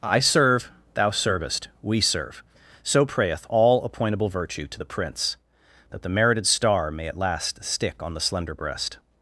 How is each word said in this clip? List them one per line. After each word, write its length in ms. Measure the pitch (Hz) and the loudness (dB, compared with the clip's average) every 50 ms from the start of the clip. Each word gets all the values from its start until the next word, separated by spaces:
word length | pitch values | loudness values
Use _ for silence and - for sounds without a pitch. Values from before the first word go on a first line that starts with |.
| - | 0
"I 160 | 110 95 123 | 2 2 2
serve, 520 | 139 - - 165 139 127 127 120 - - - - _ _ _ | 2 4 4 6 6 6 4 2 0 -6 -18 -20 _ _ _
thou 160 | 110 104 104 | 2 2 2
servest, 560 | 101 - - 113 95 87 78 - - - - - _ _ - | 2 0 0 0 0 0 -2 -4 -6 -6 -8 -12 _ _ -4
we 180 | 104 110 110 | 0 0 2
serve" 400 | 101 - - 85 67 - - - - _ _ _ _ - - - | 2 2 0 -2 -4 -6 -12 -18 -20 _ _ _ _ -20 -20 -12
so 240 | _ - - 143 147 | _ 2 4 4 4
prayeth 400 | 139 - - 107 87 78 - - - | 4 2 0 0 0 0 -4 -6 0
all 380 | 117 110 113 120 127 123 - | 4 6 6 6 6 4 0
appointable 440 | 120 - - 117 107 107 98 107 101 | -6 -6 -4 -2 -2 0 -2 -2 -2
virtue 340 | 92 92 85 - - - 76 | -2 -4 -6 -4 -6 -10 -10
to 140 | 71 - | -10 -10
the 80 | - - | -12 -12
prince: 500 | - - - 90 73 73 - - - - _ _ _ _ _ _ _ _ _ _ _ | -10 -6 -6 -6 -6 -4 -6 -6 -6 -6 _ _ _ _ _ _ _ _ _ _ _
that 140 | - - - | -16 -10 -6
the 120 | 90 92 | -2 2
merited 320 | 107 113 120 117 110 104 | 4 4 4 4 2 2
star 420 | - - - 120 110 101 92 78 76 | 0 0 2 4 2 2 2 0 -2
may 200 | 76 80 82 | -4 -6 -8
at 100 | 80 - | -8 -4
last 460 | 85 95 92 85 80 - - - - - | -2 -2 -2 -2 -2 -4 -8 -8 -8 -8
stick 400 | - - - 120 - - - - | -8 -4 -4 -4 -4 -4 -6 -10
on 100 | 85 82 | -8 -6
the 60 | 78 | -4
slender 340 | - - 95 92 87 78 78 | -4 -2 -2 -4 -4 -6 -8
breast! 460 | - 80 73 - - - - - - _ _ _ _ | -6 -6 -8 -6 -6 -8 -8 -8 -12 _ _ _ _